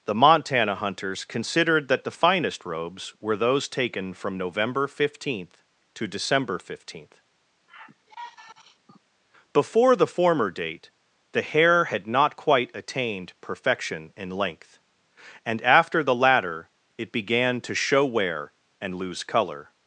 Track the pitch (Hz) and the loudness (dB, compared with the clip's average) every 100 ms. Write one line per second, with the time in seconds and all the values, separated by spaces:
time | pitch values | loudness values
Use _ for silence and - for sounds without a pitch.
0 | - 107 143 160 - 131 107 95 104 92 | -2 4 6 6 2 0 0 -2 -4 -4
1 | 98 95 - - - 165 165 156 135 127 | -8 -8 -8 -8 -2 0 2 0 2 0
2 | 117 - 165 185 110 - 90 82 85 95 | 0 2 2 4 -2 -6 -8 -6 -6 -10
3 | - _ 87 95 117 135 - - 120 104 | -16 _ -4 0 2 0 -2 -4 -4 -4
4 | 95 90 104 92 90 90 113 127 139 - | -8 -8 -8 -6 -4 -2 -2 -2 -6 -2
5 | 147 - 151 110 87 _ _ _ _ - | -4 -2 -8 -8 -10 _ _ _ _ -8
6 | 107 98 - 139 117 90 - - - 82 | -6 -6 0 0 0 -6 -8 -14 -14 -18
7 | 73 _ _ _ _ _ _ - - _ | -20 _ _ _ _ _ _ -20 -20 _
8 | _ - 960 880 880 - - _ _ - | _ -18 -18 -18 -20 -20 -20 _ _ -20
9 | _ _ _ _ _ 147 139 220 254 240 | _ _ _ _ _ 0 2 4 4 6
10 | 160 - 180 160 104 87 82 80 - _ | 2 4 2 4 0 -2 -8 -8 -18 _
11 | _ _ _ - 208 151 170 175 175 110 | _ _ _ -4 0 2 4 4 0 -4
12 | 101 127 147 - - 135 123 107 - 135 | -2 2 2 0 2 2 2 -8 -8 -4
13 | 120 98 90 _ - 95 131 123 - 85 | -4 -6 -10 _ -10 -4 -2 -2 -4 -8
14 | 78 - 92 92 95 78 - _ _ _ | -10 -12 -10 -4 -4 -6 -20 _ _ _
15 | _ _ - - 120 113 123 151 165 170 | _ _ -20 -12 -6 -2 4 4 4 -2
16 | 135 120 131 127 92 82 82 _ _ - | 0 2 4 4 0 -10 -14 _ _ -12
17 | 113 123 98 117 127 123 - 104 - 139 | -8 -8 -2 0 0 -2 -4 -4 0 2
18 | 139 113 92 78 73 _ _ _ 98 90 | 2 0 0 -4 -10 _ _ _ -8 -6
19 | 92 85 - 120 92 73 71 _ | -8 -8 -2 0 0 -6 -14 _